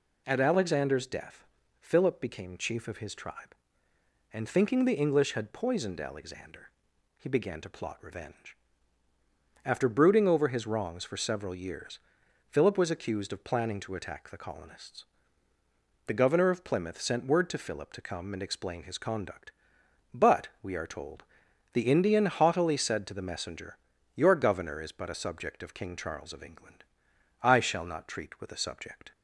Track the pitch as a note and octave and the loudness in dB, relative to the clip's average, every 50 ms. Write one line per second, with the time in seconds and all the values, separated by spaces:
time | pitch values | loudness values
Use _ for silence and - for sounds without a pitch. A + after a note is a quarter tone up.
0 | _ _ _ _ _ C3 C3+ B2+ C3+ C#3+ E3+ F#3+ F#3+ E3 D#3+ C#3+ C#3+ C#3 C3+ B2+ | _ _ _ _ _ -2 2 4 4 6 6 4 4 4 2 2 4 2 2 0
1 | B2 - - E2 - - - - - _ _ _ _ _ _ _ _ - - E3+ | 0 -4 -8 -8 -8 -10 -20 -20 -20 _ _ _ _ _ _ _ _ 4 4 6
2 | F#3+ F3 - - - A#2 - - F#2+ F2+ F2+ - - - A2+ A#2 - - G#2 - | 6 6 2 0 -8 -8 -8 -10 -12 -12 -8 -6 -4 -4 -4 -4 -4 -6 -8 -8
3 | A2+ G2+ - - - F2 - - - _ - _ _ _ _ _ _ _ _ _ | -8 -10 -10 -10 -10 -10 -10 -10 -16 _ -20 _ _ _ _ _ _ _ _ _
4 | _ _ _ _ _ _ - A2 A2+ - - F3+ G#3 G3+ B3 B3+ C4 B3+ A3 C#3 | _ _ _ _ _ _ -8 -8 -8 0 2 2 2 4 2 2 2 2 2 2
5 | D3 D3+ C3+ C#3+ C#3 - - A2+ G#2+ - - - - B3 B3+ G3 B2 G2 F2+ D#2 | 2 4 4 4 2 2 -2 -6 -6 -6 -8 -4 -2 -2 -2 -2 -2 -4 -6 -6
6 | D2 C2+ C#2+ D2+ - - C#2+ - - - - - - - _ _ _ _ _ _ | -8 -8 -10 -12 -14 -14 -16 -16 -16 -18 -20 -20 -20 -20 _ _ _ _ _ _
7 | _ _ _ _ - C3+ C3 B2+ G#2 G2+ D#2+ D#2+ - - - - G2 D#2 - - | _ _ _ _ -6 -2 -2 -2 -2 -2 -10 -10 -12 -14 -10 -8 -8 -8 -8 -12
8 | - F2 - F2+ D#2 C#2+ - _ _ - - _ _ _ _ _ _ _ _ _ | -16 -14 -12 -12 -14 -14 -18 _ _ -20 -20 _ _ _ _ _ _ _ _ _
9 | _ _ _ _ _ _ _ _ _ _ _ _ _ - B2 - C3+ B2 G#2 B2 | _ _ _ _ _ _ _ _ _ _ _ _ _ -2 2 2 2 2 6 8
10 | D3+ F3+ G#3 A3 G#3 F#3 E3+ D3+ D3+ C3+ B2 A#2+ A2 A2 A2 A2 G2 E2+ E2+ F2+ | 8 8 8 8 6 6 4 4 4 2 0 -2 -2 -2 -2 -2 -2 -4 -6 -10
11 | - - G2+ - - - A2 G#2 G2+ F#2+ F2+ F2+ F#2 F#2 D#2+ - - - - - | -10 -10 -8 -6 -2 -2 -2 -4 -4 -6 -6 -6 -6 -8 -8 -8 -12 -16 -18 -20
12 | _ _ _ _ _ _ _ _ _ _ - D3 D#3+ G3+ G3+ G3 F3 D#3+ E3 - | _ _ _ _ _ _ _ _ _ _ 2 4 4 6 4 4 2 0 0 -4
13 | - - A2 G#2 G2 - G#2 - _ - - A#2+ A#2 A2+ G#2 G2+ F#2+ - F#2+ F2 | -2 -2 -2 -2 -2 -6 -8 -10 _ -2 -2 0 0 -2 -4 -6 -8 -8 -8 -8
14 | - - D#2 - _ - - - - - - - D#2+ D#2+ - - - - _ - | -8 -8 -10 -10 _ -18 -18 -14 -12 -12 -12 -12 -14 -18 -18 -18 -20 -18 _ -20
15 | - _ _ _ _ _ _ _ _ _ _ _ _ _ _ _ _ _ _ _ | -20 _ _ _ _ _ _ _ _ _ _ _ _ _ _ _ _ _ _ _
16 | _ - A2 A2+ B2+ C3 D#3 F3 F#3 F#3 F3+ F3+ _ - C3 G2+ E2+ E2 - - | _ -4 2 4 4 4 6 4 4 2 2 -2 _ -4 -2 -2 -2 -6 -8 -8
17 | - - A#2+ A#2+ B2+ C3 D3 F3 F3+ F3 - D3 - - E2 D2 D2 _ - - | -2 -2 -2 -2 2 2 2 2 2 0 -4 -8 -6 -8 -8 -8 -10 _ -14 -14
18 | - - G2+ F2 F2 G2+ G2 F2+ G2 - - - - F#2 F2 E2+ - - F#2 - | -10 -8 -8 -6 -6 -6 -6 -6 -6 -6 -6 -6 -6 -6 -6 -8 -10 -12 -12 -8
19 | - A2+ A2+ G#2+ F#2+ - - - _ - _ _ _ _ _ _ _ _ _ _ | -4 -4 -4 -4 -4 -8 -12 -16 _ -20 _ _ _ _ _ _ _ _ _ _
20 | _ _ - B2 G3 A#3 - - - - _ _ - G2 F#2 E2 E2 - - - | _ _ 2 6 6 6 6 4 0 -12 _ _ -8 -6 -4 -4 -6 -6 -8 -10
21 | C#2+ C#2+ - - - _ _ _ _ _ _ _ _ _ _ A#2+ A2+ A#2+ C#3 E3+ | -10 -10 -14 -16 -20 _ _ _ _ _ _ _ _ _ _ 0 2 4 4 6
22 | F#3 G#3 G#3+ G#3+ G#3 F3 - - D#3 E3 E3 F3+ F3 E3 D3+ C3+ - - A#2 G#2+ | 6 6 4 4 4 2 4 4 4 4 6 4 2 2 0 0 0 0 -2 -2
23 | G2 - G2 G2 F#2+ F2+ E2+ - - F2 E2 D#2+ F2 E2+ - _ _ _ _ _ | -2 -6 -8 -6 -6 -6 -6 -6 -8 -10 -10 -12 -12 -14 -16 _ _ _ _ _
24 | _ _ _ - C#3 F#3 F#3+ D3 B2 A2 G2 F2+ F2 D#2+ D2 D#2 D#2 D#2 - - | _ _ _ 2 4 4 4 6 4 2 2 2 -2 -6 -8 -8 -10 -10 -10 -10
25 | F#2 E2+ E2+ - - G2 E2 - E2+ D#2 - _ F2+ E2 _ - G2+ F2+ F2+ E2+ | -8 -8 -8 -6 -6 -6 -6 -6 -10 -10 -10 _ -14 -14 _ -10 -8 -8 -8 -8
26 | - E2 D#2 C#2+ D2 - E2 C2+ - C#2+ E2+ - - - _ _ - _ _ _ | -6 -6 -6 -8 -10 -14 -14 -14 -14 -16 -18 -20 -20 -20 _ _ -20 _ _ _
27 | _ _ _ _ _ _ _ _ - A#2+ B2+ A#2+ A2 - - F#2 E2+ F2 E2 D#2+ | _ _ _ _ _ _ _ _ 6 6 6 6 6 0 -4 -4 -6 -6 -8 -10
28 | - - - - D#2 - - _ - - E2+ - - - - - - - - _ | -10 -10 -12 -12 -12 -12 -14 _ -14 -12 -8 -8 -6 -8 -6 -10 -14 -16 -16 _
29 | - - _ _ | -20 -20 _ _